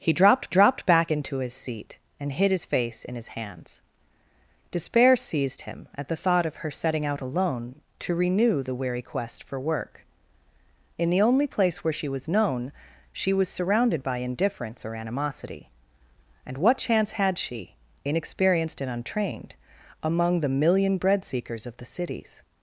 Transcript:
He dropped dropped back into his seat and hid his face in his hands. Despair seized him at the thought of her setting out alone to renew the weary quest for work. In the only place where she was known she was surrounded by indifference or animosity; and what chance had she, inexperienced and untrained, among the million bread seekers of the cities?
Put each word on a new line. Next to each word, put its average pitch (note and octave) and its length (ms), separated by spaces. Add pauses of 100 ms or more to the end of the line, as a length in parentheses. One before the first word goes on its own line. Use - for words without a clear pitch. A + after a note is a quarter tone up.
He D#3+ 120
dropped G3 360
dropped G3 360
back E3 300
into C#3+ 260
his B2+ 160
seat - 460 (180)
and C#3+ 140
hid F#3+ 180
his F#3 140
face A#2+ 400
in B2 100
his A#2 140
hands. G2+ 520 (920)
Despair A#3+ 420
seized C#3 480
him - 320
at C#3+ 140
the D#3+ 80
thought F3+ 280
of D#3+ 120
her D3+ 160
setting D#3 340
out C#3+ 140
alone C3 560 (240)
to F3 160
renew F3+ 480
the C3 100
weary B2 280
quest - 420
for C3+ 160
work. C#3+ 440 (920)
In E3+ 120
the F3+ 120
only C4 240
place F#3 380
where D#3+ 80
she D3 160
was C3+ 200
known D3+ 440 (400)
she - 200
was F#3+ 160
surrounded F#3+ 540
by B2+ 160
indifference B2 680
or A2+ 120
animosity; A2+ 720 (760)
and C3 140
what G3+ 200
chance A3 340
had F#3+ 260
she, - 380 (280)
inexperienced E3 760
and C3 100
untrained, A#2+ 640 (480)
among F3 380
the D3+ 80
million F3+ 500
bread F#3+ 260
seekers A#2+ 400
of A#2+ 120
the B2+ 100
cities? - 560 (200)